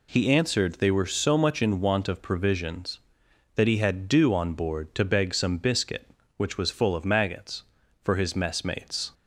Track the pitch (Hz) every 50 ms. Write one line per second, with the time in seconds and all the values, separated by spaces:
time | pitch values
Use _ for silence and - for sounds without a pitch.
0 | _ _ - 127 101 123 139 156 165 - - 110 95 87 - - 101 98 95 98
1 | 92 90 - - - 147 147 156 156 151 147 - 117 107 101 92 95 98 98 98
2 | 98 - 92 - - - 98 85 95 101 98 90 87 82 85 90 87 - - -
3 | _ _ _ _ _ _ _ _ _ _ _ - 110 117 113 107 107 101 90 92
4 | 95 95 135 156 160 127 98 90 85 85 82 80 85 80 80 78 78 - _ -
5 | 104 92 104 101 98 90 - - - 90 90 85 - 123 120 - - - - -
6 | - _ - _ _ _ _ - 104 95 - - 92 87 - - 120 101 87 82
7 | 80 95 104 110 107 90 85 - - - - - - _ _ _ _ _ _ _
8 | _ - 95 95 95 85 - 95 90 82 - - - 90 - - - - - -
9 | - - - _ _